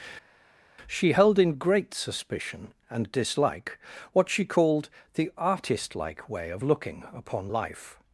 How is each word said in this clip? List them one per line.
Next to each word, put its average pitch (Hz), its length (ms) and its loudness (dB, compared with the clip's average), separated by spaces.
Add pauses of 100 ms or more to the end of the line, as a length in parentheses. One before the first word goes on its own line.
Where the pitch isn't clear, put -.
(880)
She 170 260 2
held 196 260 8
in 175 160 4
great 175 400 0
suspicion - 760 -8 (160)
and 117 220 -2
dislike 113 680 0 (340)
what 185 160 6
she - 160 0
called 156 440 4 (260)
the 160 220 0
"artist 165 580 -2
like 80 340 -6
way 85 220 -6
of 101 140 -6
looking 127 500 -2
upon 101 380 -8
life." 98 500 -6 (160)